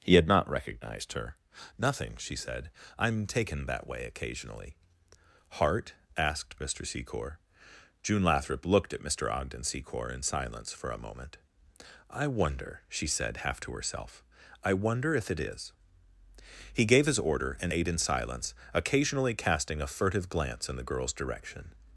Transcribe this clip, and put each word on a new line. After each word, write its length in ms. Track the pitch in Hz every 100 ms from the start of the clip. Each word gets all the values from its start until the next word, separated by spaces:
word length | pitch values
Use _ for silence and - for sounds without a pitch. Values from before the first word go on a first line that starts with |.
He 120 | -
had 120 | 90 82
not 220 | 95 -
recognized 640 | 64 57 55 55 53 -
her. 240 | - 57 - _ - - -
"Nothing," 380 | 131 135 57 55
she 180 | -
said. 360 | - - 60 78 - - -
"I'm 300 | 113 110 101
taken 400 | 123 104 73 64
that 180 | 62
way 200 | - 62
occasionally." 720 | 60 - 60 57 57 53 50 - _ _ _ - - - _
"Heart?" 440 | - 76 95 - - _ -
asked 420 | 76 76 - -
Mister 240 | 73 -
Secor. 540 | - - 64 57 62 80 _ _ - - - _
June 220 | - 104
Lathrop 420 | 90 73 71 65
looked 280 | 85 98 -
at 100 | -
Mister 260 | 76 - 60
Ogden 320 | 62 67 58
Secor 480 | - 69 - 60 60
in 140 | 64
silence 500 | - 73 62 55 53
for 160 | - 64
a 80 | 53
moment. 400 | 55 57 64 - _ _ - _ - - -
"I 160 | -
wonder," 560 | 143 117 80 67 - - _
she 180 | - 78
said, 300 | - 57 57
half 220 | 69 -
to 120 | -
herself. 500 | 60 - 60 52 - _ - - -
"I 100 | 95
wonder 400 | 95 110 120 151
if 160 | 143 -
it 100 | 90
is?" 320 | 50 - - _ - - - - - - - - -
He 120 | -
gave 200 | 110 127
his 140 | 151 135
order 380 | 69 71 67 -
and 120 | 87
ate 180 | 80 85
in 100 | 85
silence, 560 | - 65 58 62 - - -
occasionally 600 | 87 - 139 139 139 131
casting 480 | 110 - 80 - 78
a 60 | 71
furtive 420 | - 95 101 90
glance 400 | 82 69 57 -
in 60 |
the 140 | 64 62
girl's 240 | 65 62
direction. 600 | - 65 57 - - - - -